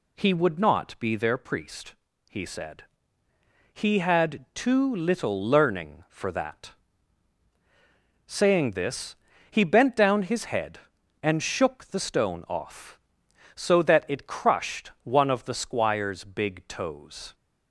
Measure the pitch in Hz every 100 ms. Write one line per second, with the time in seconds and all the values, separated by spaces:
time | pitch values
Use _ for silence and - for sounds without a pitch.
0 | _ - 202 175 175 156 208 101 - -
1 | 117 110 113 123 - 90 76 - - _
2 | _ _ _ 107 87 - 78 76 - _
3 | _ _ _ _ _ _ _ - 214 208
4 | 175 170 165 143 - - 247 262 269 220
5 | 165 185 110 98 104 147 143 92 78 73
6 | - - 98 87 76 - - _ _ _
7 | _ _ _ _ _ _ _ _ _ _
8 | _ _ _ - 202 190 131 95 92 -
9 | - - _ _ _ - 180 208 269 -
10 | 196 208 180 226 - 101 76 - _ _
11 | _ _ 151 160 - - 262 262 - 196
12 | - 147 104 85 - 87 - - - -
13 | _ _ _ _ - - - 175 165 156
14 | - 143 - - 240 95 - - - _
15 | - 139 139 127 - 120 - 123 110 107
16 | 101 92 101 98 104 92 _ - 87 73
17 | 73 - - _ _ _ _